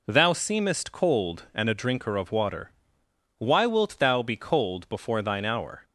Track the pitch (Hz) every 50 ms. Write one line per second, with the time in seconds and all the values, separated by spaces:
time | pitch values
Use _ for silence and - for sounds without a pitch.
0 | _ - 104 139 165 175 170 - - - 214 214 208 196 170 - - - - -
1 | 190 175 143 110 95 85 82 78 - - - 110 107 110 110 101 - 127 127 120
2 | - 117 101 98 95 - 110 110 107 98 85 80 - - _ _ _ _ _ _
3 | _ _ _ _ _ _ _ _ 113 120 151 190 226 240 220 220 214 - - _
4 | 143 131 127 123 117 113 113 - - - 175 151 117 92 90 90 87 _ 110 101
5 | - - 113 110 101 107 101 101 101 107 117 113 82 67 135 - - _